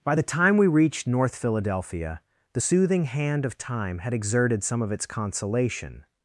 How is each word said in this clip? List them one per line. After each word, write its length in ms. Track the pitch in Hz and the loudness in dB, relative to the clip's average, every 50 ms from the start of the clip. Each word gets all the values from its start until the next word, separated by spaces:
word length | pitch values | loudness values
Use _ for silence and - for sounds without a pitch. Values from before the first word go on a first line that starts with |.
| _ | _
By 120 | 143 156 | 0 0
the 100 | 160 151 | 0 0
time 340 | - - 160 175 190 208 | -2 0 2 4 4 6
we 100 | 208 202 | 6 4
reached 400 | 185 151 156 160 151 - - - | 6 6 6 4 4 2 -4 -4
North 280 | 123 123 127 131 123 - | -2 2 2 2 0 0
Philadelphia 840 | - - 120 110 110 101 104 95 92 - - - 85 80 80 82 82 _ _ _ _ _ _ _ | -2 -2 0 0 0 0 0 -2 -2 -4 -6 -6 -6 -6 -6 -8 -10 _ _ _ _ _ _ _
the 80 | |
soothing 480 | 123 - - 170 180 190 170 190 180 165 | -4 0 2 4 4 4 4 2 0 0
hand 380 | 127 117 147 147 147 147 147 135 | -2 -2 -2 -2 0 0 -2 -2
of 120 | 123 - | -4 -6
Time 420 | - - - 120 117 104 92 87 87 | -8 -8 -6 -4 -2 -2 -2 -4 -4
had 140 | 82 123 120 | -4 -4 -4
exerted 500 | 117 104 101 113 123 123 120 117 104 - | -2 -2 0 2 2 4 4 2 0 -2
some 180 | - 120 120 | -2 -2 -2
of 100 | 113 98 | -2 -2
its 140 | 104 - - | -2 -6 -6
consolation. 1000 | - - 117 107 98 - - 110 101 107 123 127 117 - - - 67 62 62 - _ _ _ | -8 -6 -6 -6 -4 -6 -6 -4 -2 0 0 0 -2 -2 -6 -12 -12 -14 -16 -20 _ _ _